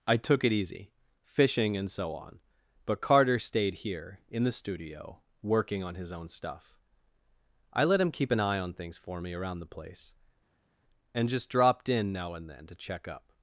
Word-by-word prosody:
I 115 - +6
took 135 +3 +3
it 125 - +5
easy, 100 -1 -3 0.3
fishing 115 -7 +3
and 95 0 -4
so - - -4
on, - - -13 0.5
but - - -1
Carter 135 -3 +7
stayed 100 -4 0
here 95 -1 -8
in 115 +1 -1
the 125 - +3
studio 85 -9 -7 0.2
working 105 -2 +1
on 90 -1 -7
his 90 -1 -10
own 85 -2 -10
stuff. - - -11 0.9
I 130 - +3
let 190 +5 +5
him 175 -2 +3
keep 140 -4 -2
an 120 - +4
eye 100 -1 +2
on 90 -2 -5
things 85 -1 -10
for 90 -1 -9
me 90 0 -7
around 90 0 -6
the 85 - -12
place, - - -14 1.0
and 120 0 +1
just 125 -2 -1
dropped 125 0 +4
in 110 -6 +1
now 90 -2 -6
and 80 -1 -12
then 75 +1 -17
to - - -17
check - - -9
up. - - -11
100 Hz, 190 wpm, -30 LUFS, 90-120 Hz, 1.0 s, Carter